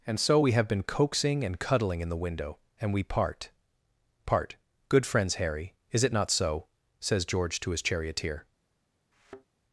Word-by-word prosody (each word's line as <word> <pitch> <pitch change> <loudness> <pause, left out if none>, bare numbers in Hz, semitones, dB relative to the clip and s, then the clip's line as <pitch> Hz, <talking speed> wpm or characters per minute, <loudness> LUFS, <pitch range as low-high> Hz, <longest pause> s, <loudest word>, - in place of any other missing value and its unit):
"And 110 -2 -2
so 150 +6 +6
we 140 -5 +6
have 115 -1 +3
been 100 -4 -1
coaxing 145 -1 +2
and 90 -6 -4
cuddling 105 -10 +1
in 85 - -5
the 85 - -4
window, 85 -1 -6 0.2
and 100 -2 -2
we 100 - +1
part 80 - -3 0.8
part - - 0 0.3
good 135 -2 +6
friends, 100 -7 +1
Harry? 80 +5 -4 0.2
Is 120 +2 +3
it 125 - +3
not 100 -4 +1
so?" 75 0 +1 0.3
says 100 -5 +1
George 90 -3 -1
to 90 - -4
his 80 - -2
charioteer. 80 -1 -3
100 Hz, 165 wpm, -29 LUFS, 85-120 Hz, 0.8 s, so